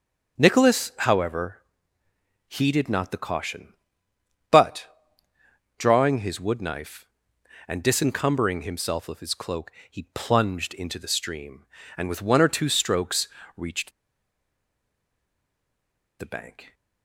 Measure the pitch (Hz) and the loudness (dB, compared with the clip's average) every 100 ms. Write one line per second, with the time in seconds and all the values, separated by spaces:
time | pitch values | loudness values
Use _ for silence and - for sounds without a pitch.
0 | _ _ _ - 165 254 262 233 - - | _ _ _ 4 6 8 4 4 -6 -4
1 | - 101 87 82 90 - _ _ _ _ | 2 2 2 -4 -6 -8 _ _ _ _
2 | _ _ _ _ _ - 139 143 131 98 | _ _ _ _ _ -2 0 0 0 -2
3 | 90 - - 82 - - 73 _ _ _ | -2 -8 -6 -6 -6 -12 -18 _ _ _
4 | _ _ _ _ _ 156 87 - - _ | _ _ _ _ _ 6 6 -4 -18 _
5 | _ _ _ _ _ _ _ _ 120 117 | _ _ _ _ _ _ _ _ 4 6
6 | 139 131 101 85 92 117 87 71 76 - | 4 0 -4 -6 -4 -4 -4 -8 -12 -18
7 | _ _ _ _ _ - - 87 127 - | _ _ _ _ _ -20 -10 -2 0 0
8 | 143 - 139 139 104 87 78 87 - 85 | -2 0 -2 0 0 -2 -8 -8 -6 -6
9 | - - 82 - - 85 - - - - | -6 -14 -10 -10 -6 -6 -8 -20 -14 -14
10 | 80 - - 117 107 90 - - 87 90 | -12 -14 2 4 4 -4 -8 -8 -10 -10
11 | 80 - - 78 71 65 _ - - - | -6 -6 -6 -12 -14 -20 _ -20 -18 -8
12 | 90 87 98 131 160 - 151 - - 90 | -6 -4 2 4 4 2 -2 -2 0 -2
13 | 87 - - - - - 85 - - _ | -2 -4 -6 -14 -20 -12 -8 -8 -10 _
14 | _ _ _ _ _ _ _ _ _ _ | _ _ _ _ _ _ _ _ _ _
15 | _ _ _ _ _ _ _ _ _ _ | _ _ _ _ _ _ _ _ _ _
16 | _ _ - 58 60 - - _ _ _ | _ _ -12 -12 -14 -20 -20 _ _ _